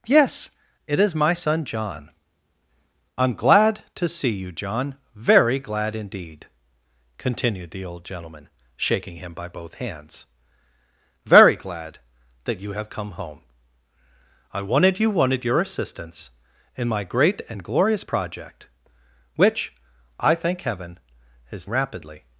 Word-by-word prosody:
yes, 285 Hz, +4 st, +5 dB, 0.4 s
it 145 Hz, +2 st, 0 dB
is 200 Hz, -4 st, +3 dB
my 155 Hz, +2 st, +3 dB
son 160 Hz, -2 st, 0 dB
John! 100 Hz, -, -6 dB, 1.1 s
I'm 130 Hz, -1 st, +2 dB
glad 215 Hz, -, +5 dB
to 175 Hz, -, -1 dB
see 165 Hz, -7 st, 0 dB
you, 95 Hz, -3 st, -7 dB
John 115 Hz, -, -4 dB, 0.2 s
very 115 Hz, +4 st, +5 dB
glad 105 Hz, -4 st, -4 dB
indeed," 95 Hz, -7 st, -10 dB, 0.7 s
continued 110 Hz, -9 st, -3 dB
the 95 Hz, +1 st, -8 dB
old 85 Hz, -1 st, -11 dB
gentleman, 80 Hz, -5 st, -12 dB, 0.3 s
shaking 85 Hz, -, -2 dB
him 85 Hz, 0 st, -11 dB
by 85 Hz, +2 st, -9 dB
both 85 Hz, -1 st, -13 dB
hands 75 Hz, +1 st, -9 dB, 1.0 s
"very -, -, +10 dB
glad 85 Hz, -4 st, -10 dB, 0.5 s
that -, -, -3 dB
you 100 Hz, +1 st, -8 dB
have 105 Hz, +1 st, -6 dB
come 105 Hz, -1 st, -8 dB
home: 85 Hz, -5 st, -11 dB, 1.1 s
I 100 Hz, +1 st, -5 dB
wanted 185 Hz, -, +3 dB
you 220 Hz, 0 st, +3 dB
wanted 130 Hz, -9 st, +1 dB
your 120 Hz, +7 st, +3 dB
assistance 85 Hz, -, -5 dB, 0.4 s
in 120 Hz, -2 st, -3 dB
my 105 Hz, -3 st, -1 dB
great 140 Hz, -, +2 dB
and 105 Hz, -5 st, -9 dB
glorious 205 Hz, -, +1 dB
project, -, -, -6 dB, 0.7 s
which, -, -, +3 dB, 0.5 s
I 160 Hz, -, +4 dB
thank 175 Hz, +2 st, -3 dB
Heaven, 90 Hz, -, -6 dB, 0.5 s
is -, -, -8 dB
rapidly. 75 Hz, -2 st, -4 dB
110 Hz, 130 wpm, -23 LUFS, -, 1.1 s, very